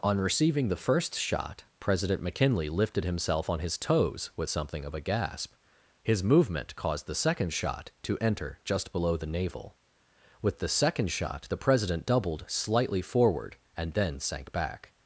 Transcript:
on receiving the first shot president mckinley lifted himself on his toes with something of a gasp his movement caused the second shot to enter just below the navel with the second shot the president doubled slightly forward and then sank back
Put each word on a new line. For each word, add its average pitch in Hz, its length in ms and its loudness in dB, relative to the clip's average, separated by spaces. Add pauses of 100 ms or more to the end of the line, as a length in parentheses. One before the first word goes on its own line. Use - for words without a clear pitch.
on 101 160 4
receiving 143 500 2
the 87 80 0
first 151 360 0
shot - 500 -4 (160)
president 95 440 0
mckinley 90 460 2
lifted 95 340 0
himself 85 480 0
on 82 80 0
his 82 180 -4
toes - 580 0
with 80 140 -4
something 76 380 -4
of 73 100 -8
a 78 60 -6
gasp - 540 -4 (500)
his 104 180 2
movement 101 540 2
caused 76 300 -2
the 78 120 -4
second 90 340 0
shot - 380 -4 (120)
to - 160 -2
enter 107 440 -2
just - 300 -2
below 85 240 2
the 78 100 -4
navel 85 480 -4 (680)
with - 180 0
the 85 100 -2
second 127 420 2
shot - 380 -6
the 90 80 0
president 98 480 2
doubled 92 420 0
slightly 107 540 0
forward 90 560 2 (180)
and 82 200 -4
then 80 260 0
sank - 320 -8
back - 400 -6 (120)